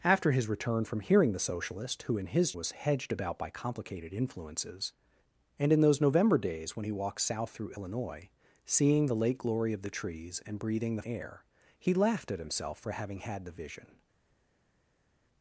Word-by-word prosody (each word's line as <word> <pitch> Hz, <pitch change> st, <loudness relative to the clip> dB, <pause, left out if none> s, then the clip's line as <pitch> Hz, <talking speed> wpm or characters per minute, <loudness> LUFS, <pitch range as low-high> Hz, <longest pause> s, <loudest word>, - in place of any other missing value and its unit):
After 185 Hz, -3 st, +6 dB
his 130 Hz, -5 st, +2 dB
return 115 Hz, +2 st, 0 dB
from 110 Hz, -1 st, -4 dB
hearing 190 Hz, -, +6 dB
the 90 Hz, -, -5 dB
socialist, 85 Hz, -1 st, -3 dB
who 115 Hz, -, 0 dB
in 95 Hz, -, -4 dB
his 170 Hz, -, +2 dB
was 85 Hz, -2 st, -3 dB
hedged 145 Hz, -3 st, -1 dB
about -, -, -4 dB
by -, -, -6 dB
complicated 100 Hz, -8 st, -7 dB
influences, 90 Hz, -8 st, -4 dB, 0.7 s
and 145 Hz, +1 st, +3 dB
in 155 Hz, 0 st, +8 dB
those 150 Hz, -1 st, +6 dB
November 165 Hz, +7 st, +6 dB
days 80 Hz, 0 st, -4 dB
when 110 Hz, -, -6 dB
he 110 Hz, -, -3 dB
walked 100 Hz, 0 st, -4 dB
south 115 Hz, -1 st, 0 dB
through 110 Hz, -2 st, -9 dB
Illinois, 95 Hz, -3 st, -7 dB, 0.3 s
seeing 150 Hz, +1 st, +5 dB
the 125 Hz, -5 st, +1 dB
late 115 Hz, +3 st, +2 dB
glory 115 Hz, -2 st, 0 dB
of 105 Hz, -2 st, -6 dB
the 100 Hz, -, -6 dB
trees 85 Hz, 0 st, -6 dB
and 105 Hz, -1 st, -7 dB
breathing 110 Hz, +1 st, -1 dB
the 105 Hz, -, -6 dB
air, 115 Hz, -3 st, -8 dB, 0.3 s
he 180 Hz, -, +2 dB
laughed 205 Hz, -, +2 dB
at 100 Hz, -, -3 dB
himself 80 Hz, -2 st, -4 dB
for -, -, -6 dB
having 100 Hz, -2 st, -7 dB
had 100 Hz, -2 st, -8 dB
the -, -, -10 dB
vision. -, -, -13 dB
110 Hz, 185 wpm, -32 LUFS, 100-140 Hz, 0.7 s, in